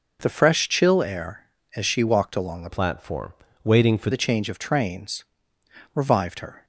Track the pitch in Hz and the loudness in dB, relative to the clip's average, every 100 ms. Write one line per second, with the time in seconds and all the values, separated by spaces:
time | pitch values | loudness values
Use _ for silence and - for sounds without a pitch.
0 | _ _ - - 151 160 - - 180 185 | _ _ -6 2 2 2 -2 2 4 4
1 | 131 92 82 - _ _ _ - 101 - | 0 -6 -8 -12 _ _ _ -6 -4 0
2 | 113 107 98 104 90 85 85 - 92 - | 2 2 2 -4 -6 -8 -8 -2 -2 -4
3 | - 73 50 _ _ _ 107 113 117 110 | -8 -8 -8 _ _ _ 4 6 6 2
4 | - 127 - 113 104 92 - 147 101 90 | 0 -2 -2 -2 -4 -10 -4 -2 -2 -8
5 | 101 - _ _ _ _ _ - - 151 | -12 -14 _ _ _ _ _ -20 -8 -6
6 | 139 110 90 - - - | 2 2 2 -8 -14 -16